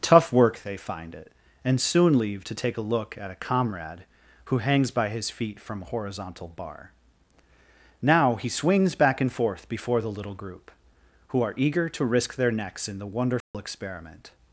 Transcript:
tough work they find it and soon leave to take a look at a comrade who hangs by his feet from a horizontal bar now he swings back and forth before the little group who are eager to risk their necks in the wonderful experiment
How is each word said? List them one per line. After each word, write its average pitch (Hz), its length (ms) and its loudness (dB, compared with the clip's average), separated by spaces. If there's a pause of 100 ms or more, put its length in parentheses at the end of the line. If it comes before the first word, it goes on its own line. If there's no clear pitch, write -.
tough - 320 8
work 120 300 6
they 101 140 -8
find 82 360 -10
it 80 160 -16 (340)
and 127 160 2
soon 170 380 4
leave 104 280 -2
to 113 100 -8
take 120 220 -2
a 107 100 -6
look 110 340 -2
at 98 100 -10
a - 140 -14
comrade 90 600 -2 (400)
who 135 120 0
hangs 135 320 2
by 110 200 0
his 107 200 -6
feet 107 300 -8
from 101 240 -10
a - 80 -12
horizontal 95 640 -8
bar 80 360 -14 (1080)
now 139 340 4
he 117 140 -6
swings 185 460 2
back 135 260 4
and 131 100 2
forth 110 380 -2
before 120 320 -2
the 110 100 -6
little 101 220 -8
group 92 380 -14 (560)
who 123 160 0
are 104 140 0
eager 151 320 0
to - 160 -4
risk 117 320 0
their 123 140 2
necks 107 360 -6
in 98 120 -8
the 101 80 -10
wonderful 120 520 -2
experiment 85 720 -12 (220)